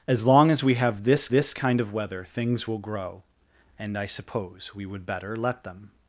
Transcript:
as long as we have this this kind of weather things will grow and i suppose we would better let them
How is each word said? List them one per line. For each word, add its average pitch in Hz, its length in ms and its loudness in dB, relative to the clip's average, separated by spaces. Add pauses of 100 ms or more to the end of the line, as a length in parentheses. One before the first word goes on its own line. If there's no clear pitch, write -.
as 113 180 0
long 139 260 8
as 143 120 0
we 131 120 4
have 120 280 0
this 135 260 2
this 135 240 2
kind 123 280 0
of 101 140 -4
weather 98 320 -6
things 120 420 -2
will 113 120 -4
grow 98 440 -8 (560)
and 104 180 -6
i 101 100 -4
suppose 92 680 -8
we 101 120 -10
would 95 180 -10
better 98 320 -6
let 120 280 -4
them 101 260 -16 (180)